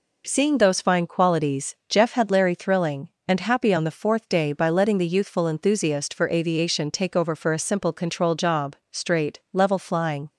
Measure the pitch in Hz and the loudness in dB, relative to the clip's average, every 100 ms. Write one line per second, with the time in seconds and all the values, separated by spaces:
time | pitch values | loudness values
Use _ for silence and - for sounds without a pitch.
0 | _ _ - - 294 277 202 185 - 180 | _ _ -4 0 2 4 4 2 0 0
1 | 170 - 180 165 147 135 - - _ 196 | -2 2 2 2 0 -4 -8 -14 _ 2
2 | 233 - 202 190 185 175 - 190 165 139 | 2 2 2 2 2 0 0 0 0 -4
3 | - _ - 185 190 247 226 170 156 - | -12 _ -2 -2 0 0 2 2 0 -2
4 | 208 226 _ 175 151 143 165 175 208 196 | -2 -2 _ 0 0 0 0 2 2 2
5 | 175 185 202 185 165 156 202 214 160 147 | 0 0 -2 -2 -2 0 0 0 0 -2
6 | - - 170 170 165 160 170 - 151 - | -6 -4 0 0 0 -2 -2 -2 -4 -4
7 | 185 185 165 156 165 160 - 202 175 - | -2 0 -2 -2 -2 -2 -2 -2 -2 -4
8 | 170 - 175 160 175 156 143 - _ - | -6 -2 -2 0 0 0 -4 -10 _ -12
9 | - 165 147 - _ 190 190 190 - 170 | -2 0 -2 -6 _ 0 2 0 -2 -2
10 | 165 147 147 | -2 -4 -8